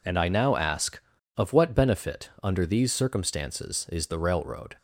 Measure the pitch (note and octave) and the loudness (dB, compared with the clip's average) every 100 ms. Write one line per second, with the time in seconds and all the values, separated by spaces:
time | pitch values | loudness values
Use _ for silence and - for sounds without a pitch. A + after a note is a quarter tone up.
0 | F#2 F2 E2+ G2+ C3+ - D#2 D2+ - - | 0 0 2 2 2 2 0 -2 -6 -8
1 | _ _ _ - G#2 D3 E3 B2 C3+ G2 | _ _ _ -4 2 4 4 4 4 2
2 | - - - - G2+ F#2 F2 A2 B2+ - | -2 -10 -16 -6 -2 0 2 2 2 0
3 | B2+ G#2 F2 D#2 C#2 - - - - E2+ | 0 0 -2 -4 -6 -8 -8 -8 -4 -6
4 | D#2 E2 F2 F2 - - - - | -4 0 2 0 -2 -10 -12 -16